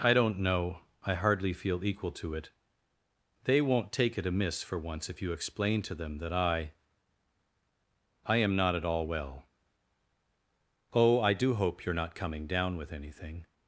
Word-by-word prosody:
"I 120 0 +7
don't 110 -5 +4
know 90 -2 0 0.2
I 95 - 0
hardly 95 0 +2
feel 90 0 -3
equal 100 -3 -2
to 80 -2 -7
it. 80 0 -7 0.9
They 135 +3 +5
won't 125 -7 +2
take 120 -3 +1
it - - -3
amiss 90 -1 0
for 90 - -5
once 80 +1 -6
if - - -13
you 90 -3 -2
explain 105 +5 -1
to - - -6
them 75 -3 -7
that 85 +2 -6
I 85 -3 +1 1.5
I 110 - +3
am 105 -4 +4
not 95 -1 +3
at 90 - -2
all 85 -1 0
well." 75 -5 -6 1.5
"Oh, 120 +1 +6
I 105 -1 +5
do 125 +5 +2
hope 95 -5 -1
you're 85 -2 -1
not 80 0 -5
coming 80 -5 -6
down 90 +2 0
with 80 0 -9
anything!" 80 +3 -12
90 Hz, 170 wpm, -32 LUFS, 85-105 Hz, 1.5 s, I